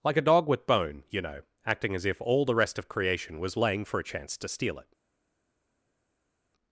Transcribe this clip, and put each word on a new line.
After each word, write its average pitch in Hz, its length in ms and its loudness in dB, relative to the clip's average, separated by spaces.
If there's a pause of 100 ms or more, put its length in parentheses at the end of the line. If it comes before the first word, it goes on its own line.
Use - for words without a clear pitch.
Like 151 140 2
a 156 40 4
dog 156 260 6
with 143 180 0
bone, 80 440 0
you 98 120 -2
know, 73 200 -8 (240)
acting 110 280 -2
as 90 120 -4
if 95 160 0
all 135 240 2
the 127 100 0
rest 110 240 2
of 101 80 -10
creation 92 540 -2
was 92 160 -4
laying 107 260 2
for 98 160 -4
a 82 40 -4
chance - 340 -10
to - 100 -10
steal 85 320 -6
it. - 80 -20 (1800)